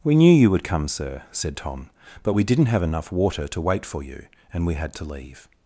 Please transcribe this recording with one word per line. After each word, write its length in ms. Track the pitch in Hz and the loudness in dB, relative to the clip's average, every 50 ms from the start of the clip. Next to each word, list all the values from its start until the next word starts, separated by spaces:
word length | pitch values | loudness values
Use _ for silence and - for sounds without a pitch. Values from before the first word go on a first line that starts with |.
| _ | _
"We 120 | 151 151 | 2 4
knew 180 | 156 165 175 175 | 6 8 8 8
you 160 | 151 123 104 | 8 8 6
would 140 | 95 90 - | 4 2 -2
come, 240 | - - 78 73 | -2 -4 -4 -4
sir," 360 | 71 - - 76 67 69 65 - _ | -4 -6 -8 -8 -10 -10 -14 -16 _
said 280 | - - - 80 71 | -12 -8 -8 -8 -8
Tom, 340 | - - 73 67 67 67 - _ _ _ - - - | -8 -10 -10 -10 -12 -16 -18 _ _ _ -20 -20 -6
"but 120 | _ 107 | _ -2
we 100 | 101 104 | 0 0
didn't 240 | 104 107 123 147 156 | 2 2 2 2 2
have 160 | 117 117 98 | 2 2 0
enough 280 | 87 80 80 80 76 - | 0 0 -2 -4 -6 -6
water 360 | 92 90 95 95 - - 73 | -2 0 0 0 0 -4 -10
to 140 | 71 - 87 | -8 -8 -4
wait 240 | 80 92 92 98 - | -2 -2 -2 -2 -6
for 180 | - - 78 | -10 -10 -10
you 240 | 69 67 65 65 - _ _ _ _ _ | -10 -12 -16 -18 -18 _ _ _ _ _
and 140 | - 87 85 | -6 -4 -2
we 80 | 85 82 | -2 -2
had 180 | 73 80 73 - | -4 -6 -10 -10
to 100 | - 80 | -12 -12
leave." 440 | 76 73 69 65 65 65 - - _ _ _ _ | -12 -12 -14 -14 -18 -20 -20 -20 _ _ _ _